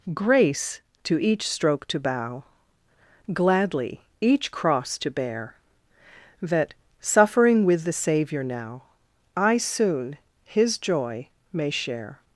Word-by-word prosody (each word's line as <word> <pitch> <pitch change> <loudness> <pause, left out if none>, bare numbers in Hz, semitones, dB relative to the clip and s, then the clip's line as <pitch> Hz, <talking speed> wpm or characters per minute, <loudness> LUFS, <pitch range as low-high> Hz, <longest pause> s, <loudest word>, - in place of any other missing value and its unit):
Grace 215 - +2 0.2
to 165 -3 +1
each 220 -1 +1
stroke 145 -4 0
to 160 - -2
bow, 125 -1 -5 0.9
Gladly 180 -6 +1 0.2
each 265 +6 +3
cross - - -1
to - - -4
bear, 115 -5 -7 0.8
That, 170 -4 -1 0.3
suffering 220 +1 +5
with 175 -2 +3
the 170 0 -2
Saviour 155 -3 -1
now, 125 -1 -9 0.5
I 215 +5 +4
soon 155 - -1 0.3
His 225 +1 +1
joy 130 - -3 0.3
may 155 -4 -2
share. 120 -7 -5
160 Hz, 110 wpm, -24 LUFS, 130-210 Hz, 0.9 s, suffering